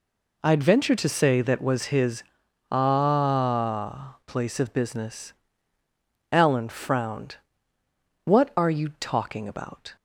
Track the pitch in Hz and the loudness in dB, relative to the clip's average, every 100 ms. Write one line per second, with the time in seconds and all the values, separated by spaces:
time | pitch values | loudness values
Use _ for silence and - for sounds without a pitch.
0 | _ _ _ _ 156 156 139 233 285 233 | _ _ _ _ 2 4 4 4 4 0
1 | 151 - 147 127 120 127 131 127 - 143 | 0 2 2 4 2 0 0 -2 0 0
2 | 123 117 - _ _ _ _ 127 135 135 | 0 -2 -16 _ _ _ _ 0 2 2
3 | 143 147 139 135 127 120 117 107 104 135 | 2 2 2 2 0 0 -2 -4 -8 -12
4 | 135 - - 127 120 - 123 - 117 117 | -18 -20 -10 -6 -6 -4 -2 -2 -4 -4
5 | 110 - - _ _ _ _ _ _ _ | -8 -12 -20 _ _ _ _ _ _ _
6 | _ _ _ 160 160 127 113 - - 131 | _ _ _ 2 2 0 -6 -12 -4 -2
7 | 113 107 123 - _ _ _ _ _ _ | -2 -8 -14 -20 _ _ _ _ _ _
8 | _ _ - 214 277 - 170 156 151 - | _ _ 4 4 4 2 0 0 -4 -8
9 | - 123 - 110 104 - - - - - | -2 -2 -2 -10 -10 -10 -14 -16 -20 -20